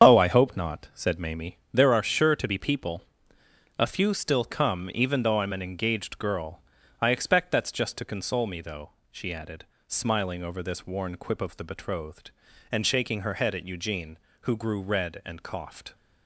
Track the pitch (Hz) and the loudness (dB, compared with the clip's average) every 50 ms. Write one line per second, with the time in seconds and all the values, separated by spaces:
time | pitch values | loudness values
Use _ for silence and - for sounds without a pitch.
0 | 226 131 120 101 90 90 - 123 139 - - 101 87 80 73 - - - _ - | 12 12 12 10 8 8 6 6 6 6 2 -4 -4 -4 -4 -8 -12 -20 _ -2
1 | - 92 82 87 87 80 80 82 80 85 - _ _ _ - 120 139 135 120 110 | 0 0 0 0 -4 -6 -4 -6 -6 -8 -10 _ _ _ 2 4 6 6 6 4
2 | 101 - - - 156 156 151 - - 95 98 87 - - 143 139 - 87 85 85 | 2 0 0 2 4 2 2 2 0 -4 -4 -2 0 -2 -2 -2 -2 -6 -6 -6
3 | - _ _ _ _ _ - _ _ _ _ _ _ _ _ - 113 110 - - | -10 _ _ _ _ _ -20 _ _ _ _ _ _ _ _ 0 0 0 2 0
4 | 190 214 196 - - - 143 127 113 - - - 151 123 95 90 90 92 - - | 0 2 0 -2 0 0 2 0 0 -2 0 0 0 2 2 -2 -6 -6 -2 -2
5 | 127 131 143 135 113 113 110 107 98 101 98 95 92 92 92 82 110 113 117 104 | 0 0 0 0 2 2 2 2 0 -2 -4 -6 -6 -8 -6 -4 -2 -2 -2 -2
6 | - - - - - 104 101 90 80 80 85 - _ _ _ _ _ _ _ _ | -6 -12 -10 -6 -4 -4 -2 -4 -6 -8 -12 -16 _ _ _ _ _ _ _ _
7 | 113 120 127 - - - - 180 - _ - 123 - - - - 117 - - - | 0 0 2 0 0 0 0 0 2 _ -2 -2 -2 -2 -4 -4 -4 -4 -4 -10
8 | - - 107 98 - - 127 123 117 104 90 82 82 82 76 73 73 - _ _ | -8 -6 -6 -8 -4 -4 -2 -2 -2 -2 -6 -8 -10 -10 -12 -12 -14 -16 _ _
9 | _ _ _ - - 90 85 80 76 76 80 85 - _ _ _ _ _ - - | _ _ _ -10 -8 -8 -8 -8 -10 -12 -14 -14 -16 _ _ _ _ _ -8 -4
10 | - 117 110 107 98 92 90 87 87 85 87 92 87 92 90 - - 92 92 98 | -2 0 0 0 0 -2 -4 -6 -6 -6 -6 -6 -6 -6 -6 -8 -8 -8 -6 -6
11 | 95 90 87 - - - 110 - 98 87 - - 85 85 87 - - - 98 85 | -4 -6 -8 -10 -4 -6 -4 -4 -4 -8 -8 -12 -10 -10 -10 -10 -6 -6 -6 -6
12 | 78 78 - - _ - _ _ _ _ - - _ _ - 110 107 - - 131 | -6 -10 -14 -18 _ -20 _ _ _ _ -20 -20 _ _ -4 -2 0 2 0 0
13 | 123 - 113 104 95 110 95 - 131 110 95 90 - 90 92 87 - 107 104 90 | 0 -2 -6 -4 -4 -6 -2 0 -2 -2 -2 -4 -8 -8 -10 -6 -4 -4 -4 -4
14 | 80 78 80 _ _ _ _ _ - - 120 107 110 113 107 101 95 95 104 98 | -6 -10 -16 _ _ _ _ _ -4 -4 -4 -2 -2 -2 -2 -2 -2 -2 0 0
15 | 90 85 - - _ 92 85 87 - - - 90 76 - - - - - - _ | 0 -2 -8 -10 _ -10 -12 -10 -10 -8 -8 -8 -8 -10 -16 -18 -20 -20 -20 _
16 | _ _ _ _ _ | _ _ _ _ _